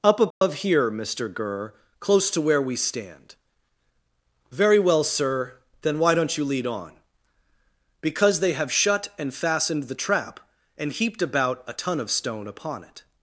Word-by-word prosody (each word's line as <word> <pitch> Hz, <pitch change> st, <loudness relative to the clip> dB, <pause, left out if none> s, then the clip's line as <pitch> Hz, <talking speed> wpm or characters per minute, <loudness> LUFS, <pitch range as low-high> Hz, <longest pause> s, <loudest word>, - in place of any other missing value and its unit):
"Up 210 Hz, +1 st, +6 dB
above 190 Hz, -4 st, +2 dB
here, 180 Hz, -, +2 dB
Mister 110 Hz, +1 st, -5 dB
Gurr, 105 Hz, -1 st, -7 dB, 0.2 s
close 200 Hz, 0 st, +3 dB
to 170 Hz, -, +1 dB
where 150 Hz, -2 st, +3 dB
we 130 Hz, -2 st, -3 dB
stand." -, -, -4 dB, 1.2 s
"Very 210 Hz, +2 st, +5 dB
well, 175 Hz, -6 st, +4 dB
sir; 130 Hz, -4 st, -1 dB, 0.2 s
then 155 Hz, -1 st, 0 dB
why 165 Hz, 0 st, +5 dB
don't 165 Hz, -1 st, 0 dB
you 150 Hz, -, 0 dB
lead 135 Hz, -2 st, -2 dB
on?" 120 Hz, -, -7 dB, 1.0 s
"Because 200 Hz, +6 st, +3 dB
they 185 Hz, -3 st, +2 dB
have 150 Hz, -4 st, -3 dB
shut 205 Hz, +5 st, +2 dB
and 140 Hz, -4 st, -5 dB
fastened 160 Hz, 0 st, 0 dB
the 130 Hz, 0 st, -8 dB
trap, -, -, -1 dB, 0.4 s
and 150 Hz, 0 st, -5 dB
heaped 225 Hz, +1 st, -2 dB
about 130 Hz, -6 st, 0 dB
a 120 Hz, -, -8 dB
ton 175 Hz, +6 st, -3 dB
of -, -, -3 dB
stone 110 Hz, -4 st, -2 dB
upon 105 Hz, -, -10 dB
it." -, -, -20 dB
150 Hz, 165 wpm, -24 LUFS, 125-185 Hz, 1.2 s, Up